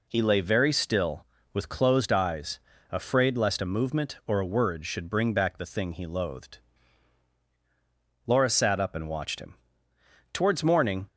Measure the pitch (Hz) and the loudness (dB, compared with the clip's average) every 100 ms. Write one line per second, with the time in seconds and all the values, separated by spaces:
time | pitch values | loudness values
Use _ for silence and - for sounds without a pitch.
0 | _ 117 110 101 87 110 147 143 - 107 | _ 0 4 2 4 4 4 0 0 0
1 | 85 71 _ _ _ 101 - - 127 131 | 0 -4 _ _ _ -8 -6 0 2 4
2 | - 101 90 80 76 - _ _ _ 92 | 2 0 0 -4 -8 -14 _ _ _ -8
3 | - 131 127 123 104 - 90 101 131 151 | 0 2 2 2 0 0 -2 -2 0 -2
4 | 147 - - 101 92 110 110 82 82 - | -4 -10 -2 -2 0 0 0 -2 -8 -8
5 | 85 107 117 101 92 - 87 - 92 82 | -2 0 2 2 0 -2 -6 -4 -4 -6
6 | 85 87 85 65 - - _ _ _ _ | -6 -4 -4 -6 -14 -20 _ _ _ _
7 | _ _ _ _ _ _ _ _ _ _ | _ _ _ _ _ _ _ _ _ _
8 | _ _ - 127 131 - 107 95 95 80 | _ _ 0 2 2 2 2 0 -2 -4
9 | 78 78 73 - - - _ _ _ _ | -6 -6 -6 -10 -12 -20 _ _ _ _
10 | _ _ _ - 190 175 156 170 117 95 | _ _ _ -2 0 2 2 2 2 -2
11 | 98 | -8